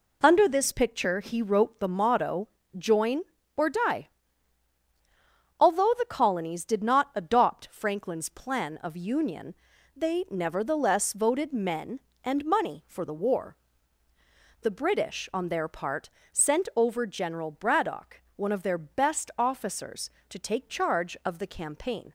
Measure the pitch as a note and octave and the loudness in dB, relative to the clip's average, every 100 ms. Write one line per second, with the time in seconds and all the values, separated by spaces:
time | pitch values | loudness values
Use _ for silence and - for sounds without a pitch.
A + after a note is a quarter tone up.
0 | _ _ D4 F4 G4+ C#4 C4 - A#3 - | _ _ 6 8 6 4 0 0 0 0
1 | F#3+ F#3 - A#3 G#3 G3+ G#3+ _ F#3+ F#3 | -2 -2 -4 -6 2 4 4 _ -4 0
2 | G#3+ A#3 D3+ E3 G#3+ _ _ F#3 A3 G#3+ | 2 2 0 -4 -6 _ _ -8 2 4
3 | A3+ C#4 G4 _ _ - D4+ G#4 A#4 B2+ | 4 -2 -6 _ _ -2 0 2 0 -2
4 | - _ _ _ _ _ _ _ _ _ | -8 _ _ _ _ _ _ _ _ _
5 | _ _ _ _ _ _ E4 E4 G4+ A#4+ | _ _ _ _ _ _ 4 6 2 2
6 | A#4+ - A3+ F3 E3 E3+ - A3 G#3+ C4 | -2 2 2 2 -4 -8 -2 -2 2 2
7 | C#4 G#3 E3 A#3+ G#3 - - - G#3+ G3+ | 2 -6 2 4 4 2 -20 -6 -4 -4
8 | G3 E3 D#3 - - C4 D3+ D#3 D3+ E3 | -6 -8 -8 -12 -6 -4 -4 -8 -10 -8
9 | F3 C#4 C#4+ D3+ C#3+ - _ _ _ - | -4 -2 -2 -6 -12 -18 _ _ _ -4
10 | D#4+ F4 F#4+ F#3 E3+ F3 A3+ D#4 A#3 G3 | -2 -2 -4 -4 -2 -2 0 0 2 2
11 | - G3 A3 C4 D4+ B3+ F#3+ D#3 D3+ B3 | 0 0 0 2 -2 -2 -2 -4 -6 -12
12 | _ _ B3 C#4+ D4+ G#4 E4 D#3+ _ - | _ _ -4 -2 2 0 0 -8 _ -8
13 | E3+ D#3 A3 A#3 - - _ _ _ _ | -8 -2 0 0 -2 -18 _ _ _ _
14 | _ _ _ _ _ _ A3+ F#3 D4+ G4+ | _ _ _ _ _ _ -6 -2 -2 0
15 | - - - F#3+ F3 E3 D#3+ - D3+ D3 | -2 -6 -6 -6 -2 -2 -4 -6 -6 -6
16 | - _ _ - - D4+ G4 - A#3 A#3 | -8 _ _ 0 2 2 0 2 2 0
17 | A#3 - F3 E3 D#3 D3+ G#3 D#4 A#3 - | -6 -4 -6 -4 -8 -4 0 2 0 -6
18 | - - _ - G3+ G#3 F#3+ F3 D3+ - | -14 -20 _ -6 -2 -2 -2 -4 -4 0
19 | C#4+ D#4 - - B3 C4 A3+ - - - | 0 0 -6 -2 -2 -2 -8 -8 -10 -12
20 | - _ _ F#3+ - A3+ _ - F#4 F3+ | -12 _ _ -14 -4 -4 _ -4 0 0
21 | F3+ - F#3+ E3+ G3 - D#3 D3+ B3+ G#3 | -2 -6 -8 -6 -10 -8 -10 -8 -8 -8
22 | - | -8